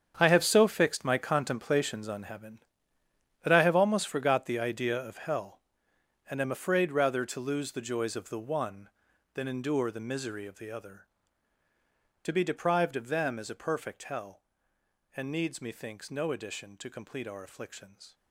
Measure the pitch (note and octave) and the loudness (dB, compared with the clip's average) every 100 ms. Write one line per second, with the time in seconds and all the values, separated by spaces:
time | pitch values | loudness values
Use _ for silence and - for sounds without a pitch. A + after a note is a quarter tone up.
0 | _ - E3+ E3+ - G#3+ G#3+ - E3 - | _ 4 8 8 8 8 6 6 2 2
1 | C#3 B2+ - D3+ B2+ A#2+ - D3 C#3+ A2 | 0 0 2 0 0 -6 2 2 2 -6
2 | G#2+ G#2 F#2+ G#2+ A2 A2 _ _ _ _ | -8 -8 -10 -12 -14 -18 _ _ _ _
3 | _ _ _ _ - E3+ E3 E3+ G#3 G#3+ | _ _ _ _ 6 6 8 6 4 2
4 | - D3 C#3 C3 - A#2+ A#2+ A#2 B2 B2 | -2 0 4 2 2 -2 -2 -2 -2 -2
5 | B2 - - C#3+ G2 _ _ _ _ _ | -4 -10 -4 -4 -4 _ _ _ _ _
6 | _ _ - C#3 C3 C3 - F#3 F3+ C#3+ | _ _ -10 -4 -4 -4 2 2 4 4
7 | C#3 B2+ A#2+ C3+ B2+ C#3+ C#3 C3+ A#2+ A#2+ | 2 2 -4 -6 -4 -4 -4 -8 -4 -2
8 | A2+ G#2+ G2+ A2+ A#2 D#3 A2+ G2 G2+ _ | -2 -4 -8 -10 -4 -4 -4 -8 -20 _
9 | _ _ _ - C3+ B2+ B2+ D3 A#2+ A2 | _ _ _ -6 -4 -4 0 0 0 -4
10 | A2+ C3+ B2+ G#2 G2+ G2 G#2+ A2+ G#2 G2 | -6 -6 -6 -8 -10 -12 -12 -12 -14 -20
11 | _ _ _ _ _ _ _ _ _ _ | _ _ _ _ _ _ _ _ _ _
12 | _ _ - E3 F3+ - F3 F3 E3+ C3 | _ _ -2 0 0 0 2 2 2 -2
13 | A#2 D#3 D3 A#2 G#2+ A2+ - D#3 - - | -2 0 0 -4 -10 -8 -4 -4 -6 -12
14 | - C3+ G2+ F#2 _ _ _ _ _ _ | -10 -10 -10 -20 _ _ _ _ _ _
15 | _ - C3+ D#3 E3 C#3 A#2+ - A#2 G#2 | _ -8 -6 -2 -4 -4 -10 -8 -12 -12
16 | - C3+ D#3+ B2+ G#2+ - G2+ G2+ B2 A#2+ | -10 -4 -4 -4 -6 -10 -14 -16 -14 -14
17 | G#2+ C#3 A2+ G2 F#2+ - A2+ - G2 G2+ | -10 -10 -8 -10 -14 -14 -14 -14 -20 _
18 | - _ _ | -20 _ _